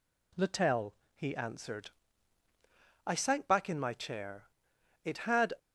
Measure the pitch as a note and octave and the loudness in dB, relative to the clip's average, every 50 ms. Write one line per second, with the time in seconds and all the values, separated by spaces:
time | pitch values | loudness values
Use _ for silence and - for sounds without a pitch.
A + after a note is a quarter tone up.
0 | _ _ _ _ _ _ _ F3 F#3 F#3+ - - F#3 D3+ B2+ A#2 G#2 G#2 - _ | _ _ _ _ _ _ _ -2 -2 0 2 2 4 4 4 2 0 -4 -10 _
1 | _ _ _ _ - C#3 - C3 A#2+ A2+ A2 - - - A2 G#2+ G#2 - _ _ | _ _ _ _ -4 -4 -2 -2 -4 -4 -6 -8 -8 -8 -8 -8 -8 -14 _ _
2 | _ _ _ _ _ _ _ _ _ _ _ _ _ _ _ _ _ _ _ _ | _ _ _ _ _ _ _ _ _ _ _ _ _ _ _ _ _ _ _ _
3 | _ - F3+ - - - C4+ C#4+ D4 - F#3+ G3 - - E3+ D3 C3+ B2 A#2 - | _ -2 -2 0 2 2 2 0 4 4 4 4 4 -2 -2 -2 -2 -2 -4 -4
4 | - - B2+ G#2+ G2 G2+ G2 G2 - _ _ _ _ _ _ _ _ _ _ _ | -6 -6 -6 -6 -6 -8 -10 -12 -18 _ _ _ _ _ _ _ _ _ _ _
5 | _ E3 D3 - - A3+ A#3 A#3 A#3 G3+ - - _ _ | _ -6 -6 -4 0 2 4 4 4 2 0 -10 _ _